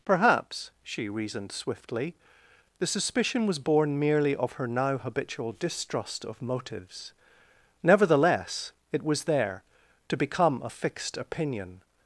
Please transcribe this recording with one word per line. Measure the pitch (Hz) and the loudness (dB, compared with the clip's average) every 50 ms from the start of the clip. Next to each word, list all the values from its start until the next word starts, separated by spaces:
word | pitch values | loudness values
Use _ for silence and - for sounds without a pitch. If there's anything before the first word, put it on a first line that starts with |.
| _ | _
Perhaps, | - 196 170 208 240 160 - - _ - - - - _ _ _ | 2 2 6 6 6 6 4 0 _ -14 -14 -14 -14 _ _ _
she | - - - 117 101 | -10 -6 -6 -6 -4
reasoned | 101 110 110 107 - 110 101 95 | -4 -4 -6 -4 -6 -8 -8 -8
swiftly, | - - - 131 117 - - - 120 113 135 170 - _ _ _ _ _ _ _ _ _ _ _ _ _ | -10 -8 -4 -6 -6 -6 -6 -6 -4 -4 -4 -4 -8 _ _ _ _ _ _ _ _ _ _ _ _ _
the | 180 | -4
suspicion | - - 208 - - - 254 220 - - 254 220 | -2 -2 -2 -2 0 0 0 0 2 0 0 0
was | 208 180 143 | 0 0 -2
born | 127 160 151 151 156 147 143 143 | 0 4 4 4 4 4 2 2
merely | 147 147 151 151 147 143 139 | 2 4 4 4 4 2 2
of | - 123 120 - | 0 -2 -4 -2
her | - 131 | -6 -6
now | 120 117 123 135 135 139 | -2 0 0 0 0 -2
habitual | 127 113 127 113 143 131 - - - 123 113 110 - | -2 -4 -4 -4 -4 -6 -6 -8 -6 -6 -8 -6 -4
distrust | - 165 - - - _ - 123 107 - - - - | -6 -6 -4 -6 -8 _ -4 -4 -4 -4 -10 -10 -10
of | 110 110 _ | -10 -10 _
motives; | 123 117 127 127 127 - 110 98 92 _ - - - - _ _ _ _ _ _ _ _ _ _ _ _ _ _ - | -4 -4 -4 -4 -4 -8 -12 -12 -12 _ -16 -16 -16 -16 _ _ _ _ _ _ _ _ _ _ _ _ _ _ 6
nevertheless, | 160 190 202 208 165 156 139 151 175 143 98 87 - - - - - _ _ _ _ | 6 6 6 8 6 6 6 6 6 4 2 -2 -8 -10 -10 -10 -12 _ _ _ _
it | - 143 - | -6 -4 0
was | 156 151 139 - | 0 -2 0 0
there, | - 156 139 113 98 95 95 _ _ _ _ _ _ _ _ _ _ | 0 0 0 0 -2 -4 -10 _ _ _ _ _ _ _ _ _ _
to | 156 | -2
become | 131 147 131 - - 175 160 135 117 | -2 -2 -2 2 2 4 4 2 0
a | 127 117 | -6 -10
fixed | - - - 151 - - - - - | -8 -4 -6 -6 -6 -6 -10 -8 -8
opinion. | - - _ - - 160 147 123 104 95 90 90 95 _ _ _ _ _ | -8 -10 _ -6 -4 -2 -2 -2 -4 -6 -10 -12 -20 _ _ _ _ _